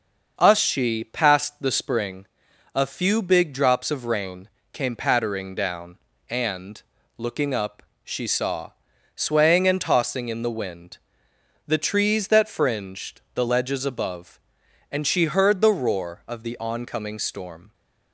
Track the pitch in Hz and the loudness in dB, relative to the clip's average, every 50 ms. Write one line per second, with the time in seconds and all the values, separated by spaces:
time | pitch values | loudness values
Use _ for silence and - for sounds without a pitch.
0 | _ _ _ _ _ _ _ - 165 196 214 - - - - 143 127 120 113 110 | _ _ _ _ _ _ _ 4 6 6 6 6 2 -2 0 0 0 0 0 -2
1 | 110 _ - - 160 147 147 143 - - _ _ 139 135 - - - - 131 113 | -6 _ -2 4 6 6 6 6 4 -4 _ _ -4 -2 -2 -2 -2 0 0 0
2 | 104 98 95 92 98 _ _ _ _ _ _ _ _ _ _ 135 139 - - - | 0 -2 -6 -10 -16 _ _ _ _ _ _ _ _ _ _ -2 -2 -2 -2 -2
3 | 180 190 208 226 196 175 185 180 175 156 135 131 139 127 127 123 - - 151 135 | 0 2 2 0 2 4 4 4 4 2 0 2 4 4 4 2 0 -4 -4 -4
4 | 120 117 113 104 98 95 92 92 98 - _ _ _ _ - - 139 127 120 - | -2 -2 -2 -2 -2 -6 -8 -10 -14 -20 _ _ _ _ -8 -4 -4 -4 -4 -2
5 | - 139 127 120 113 107 101 95 95 95 95 98 101 92 87 85 87 87 92 _ | 0 2 2 2 2 0 -2 -4 -4 -6 -4 -2 -2 -2 -2 -6 -10 -14 -16 _
6 | _ _ _ _ _ _ 120 123 123 107 95 90 92 98 107 - _ _ _ _ | _ _ _ _ _ _ -6 -4 -2 -4 -4 -6 -10 -12 -14 -16 _ _ _ _
7 | _ _ _ - 110 120 - - 147 143 135 117 104 107 _ - _ _ _ _ | _ _ _ -6 -6 -6 -2 -2 -2 -2 0 -2 -2 -4 _ -14 _ _ _ _
8 | _ - - - 123 110 - - 113 95 90 80 82 87 _ _ _ _ _ _ | _ -12 -8 -8 -4 -4 -4 -2 -2 -2 -4 -4 -8 -12 _ _ _ _ _ _
9 | _ _ _ - - - 151 151 151 160 170 180 185 185 185 185 - 160 147 123 | _ _ _ -8 -4 0 2 4 6 6 6 4 4 2 0 0 0 2 2 2
10 | 120 - - 131 123 120 113 117 117 120 113 110 104 92 85 85 87 90 - _ | 2 0 -6 -6 -4 -4 -4 -4 -4 -4 -4 -4 -6 -6 -8 -12 -16 -20 -20 _
11 | _ _ _ _ _ _ _ _ _ _ _ _ _ - 151 156 - - - 202 | _ _ _ _ _ _ _ _ _ _ _ _ _ -2 -2 -2 0 -2 0 0
12 | 202 208 214 220 190 - 214 220 214 214 - - 151 131 113 104 98 92 95 - | 2 2 0 -2 0 4 4 4 4 2 -2 0 0 0 0 -2 -6 -8 -10 -10
13 | - - - - _ _ _ - 123 117 123 123 127 127 135 131 131 139 127 117 | -12 -12 -14 -18 _ _ _ -2 0 2 2 0 0 0 -4 -2 -4 -4 -4 -2
14 | 110 95 90 87 87 - - _ _ _ _ _ _ _ _ _ _ _ - 151 | -4 -4 -4 -8 -12 -18 -20 _ _ _ _ _ _ _ _ _ _ _ -6 -4
15 | 151 - - 180 165 151 143 190 190 202 208 185 208 220 202 160 127 117 104 95 | -2 -2 0 2 0 2 2 4 4 4 4 4 4 4 4 2 0 0 0 0
16 | 90 87 85 - _ - 120 113 110 117 117 - 113 113 117 117 120 - - 110 | -2 -6 -10 -12 _ -10 -10 -6 -6 -8 -6 -4 -4 -4 -4 -4 -6 -6 -6 -6
17 | 104 107 107 107 - - - 101 92 90 82 85 90 104 _ _ _ _ _ _ | -6 -6 -6 -6 -8 -6 -6 -8 -10 -10 -12 -14 -18 -20 _ _ _ _ _ _
18 | _ _ | _ _